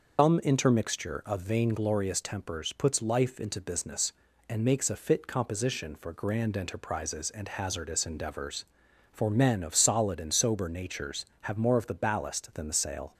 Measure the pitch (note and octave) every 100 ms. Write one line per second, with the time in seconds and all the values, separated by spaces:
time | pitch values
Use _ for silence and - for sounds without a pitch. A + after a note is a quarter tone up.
0 | _ - D3+ E3 - C3+ C3+ A#2 - -
1 | F2 C#2+ - G2+ F#2 A2+ A#2 A2 G#2+ G#2
2 | F#2+ F2 - G#2 - D#2+ D#2 - C#3 -
3 | A2 B2 B2+ - G#2+ G2+ F2+ F2 - C#2+
4 | - _ _ _ - A2 A#2 C3+ - G#2
5 | - D#3+ - C3 A#2 G2+ B2+ - D#2 -
6 | E2+ E2+ G2+ A2 A2+ G2+ F2+ - - D#2+
7 | D#2 D#2+ D2+ G#2+ G2 - F#2 F2 D#2+ D#2+
8 | - D#2 D#2+ D2 C#2+ - - _ _ _
9 | _ - G#2+ G#2+ C3+ G#2+ D#2 - - A2
10 | G#2 E2+ D#2+ - A#2+ G#2 F2 F2 F2+ -
11 | C#2+ - - _ - G#2 A#2 B2 - F2+
12 | A2 G#2+ C#2+ - - - D#2 - D#2 C#2+
13 | C#2